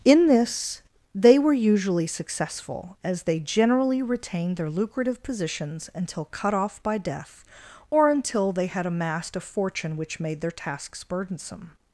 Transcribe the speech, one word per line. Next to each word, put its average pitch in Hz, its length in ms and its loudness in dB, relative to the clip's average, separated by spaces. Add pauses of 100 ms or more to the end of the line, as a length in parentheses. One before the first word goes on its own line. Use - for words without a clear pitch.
In 320 240 8
this - 540 2 (320)
they 240 240 8
were 294 160 4
usually 202 540 2
successful, - 960 -8
as 180 200 -4
they 165 160 0
generally 254 640 2
retained 180 560 -4
their 160 120 -4
lucrative 226 540 -4
positions 160 720 -8
until 170 300 -6
cut - 280 -4
off 196 300 -4
by 214 140 -2
death, - 460 -10 (460)
or 302 200 4
until 226 420 0
they 180 160 -2
had 180 180 -4
amassed 170 500 -4
a 185 40 -4
fortune 180 580 -6
which 160 220 -8
made 156 220 -6
their 170 100 -4
tasks - 520 -10
burdensome. 180 680 -10 (220)